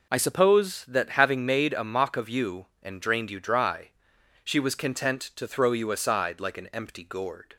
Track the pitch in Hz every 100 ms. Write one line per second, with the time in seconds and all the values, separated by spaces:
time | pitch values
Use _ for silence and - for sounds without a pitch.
0 | _ 127 147 170 190 208 196 - - 127
1 | 113 - 139 135 123 135 151 - 110 120
2 | 139 135 113 123 110 90 92 _ 95 95
3 | 110 113 107 98 - 123 110 82 - _
4 | _ _ _ _ - 151 135 - 143 127
5 | 135 131 - - 123 - 123 120 110 101
6 | - 104 87 87 95 92 90 113 107 -
7 | 85 95 95 85 -